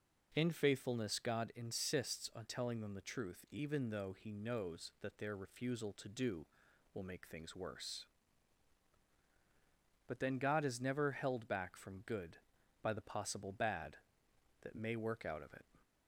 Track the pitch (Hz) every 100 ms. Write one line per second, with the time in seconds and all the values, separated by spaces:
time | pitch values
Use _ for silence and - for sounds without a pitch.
0 | _ _ _ 147 165 156 143 131 - 120
1 | 104 - 120 117 113 - 120 - - 147
2 | 113 - - 117 110 - 123 117 107 98
3 | - - 95 87 - 139 147 147 120 107
4 | 98 92 113 104 110 120 90 82 - _
5 | 101 - 107 101 95 - 123 120 107 -
6 | 107 113 127 85 71 - - _ _ -
7 | 92 90 - 82 80 90 87 62 - -
8 | - _ _ _ _ _ _ _ _ _
9 | _ _ _ _ _ _ _ _ _ _
10 | - 123 131 131 139 156 147 120 131 139
11 | 147 135 139 127 110 98 92 - - 95
12 | - 110 82 - _ _ _ _ 110 104
13 | - 107 98 104 98 98 113 90 76 -
14 | _ _ _ _ _ _ - - 110 117
15 | 110 113 85 78 71 - - - _ _